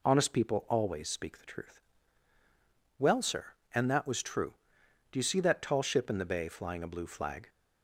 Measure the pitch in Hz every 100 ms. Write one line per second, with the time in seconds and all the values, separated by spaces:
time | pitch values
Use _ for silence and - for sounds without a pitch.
0 | 127 139 - 127 107 104 - 117 104 76
1 | 80 - 85 - - - - - _ _
2 | _ _ _ _ _ _ _ _ _ _
3 | 139 131 - - - - _ 120 123 139
4 | 139 120 - - 78 - _ _ _ _
5 | _ 135 123 190 175 - - 139 - 143
6 | - 101 87 90 82 - 90 87 85 87
7 | 82 - 73 71 107 _ _ _